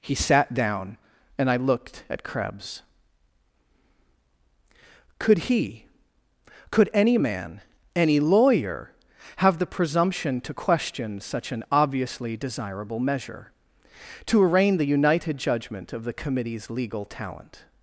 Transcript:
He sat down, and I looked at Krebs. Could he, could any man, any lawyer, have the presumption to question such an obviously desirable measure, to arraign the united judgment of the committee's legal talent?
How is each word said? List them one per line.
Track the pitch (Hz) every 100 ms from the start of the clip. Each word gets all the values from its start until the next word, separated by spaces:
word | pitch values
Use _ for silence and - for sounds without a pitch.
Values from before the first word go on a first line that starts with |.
He | -
sat | 139 - 139 -
down, | 123 110 101 95 107 _ _ _ -
and | 131
I |
looked | 123 131 123 - - -
at | -
Krebs. | - 127 101 98 - - _ _ _ _ _ _ _ _ _ _ _ _ _ _ _ _ _ _ _ _ - - _ _
Could | - 196
he, | - 240 127 117 _ _ _ _ _ _ _ - -
could | - 196
any | 208 220 240
man, | 131 92 90 92 _ _ _
any | 175 165 147
lawyer, | 151 196 269 208 101 69 - _ _ _ - -
have | 190 165
the | 180
presumption | - 165 165 180 - 151 127
to | -
question | 139 - 165 - - 110 101
such | - 123 -
an | 117 -
obviously | 143 147 135 127 - 120 113
desirable | 131 120 104 98 104 113
measure, | 131 139 - 101 - _ _ _ _ - - - -
to | 220
arraign | 185 180 196 185
the | 143
united | 143 147 165 165 139
judgment | - 120 - 101 92
of | 120
the | 117
committee's | - 151 127 117 113 -
legal | 117 117 107
talent? | 101 - 98 92 - - _ _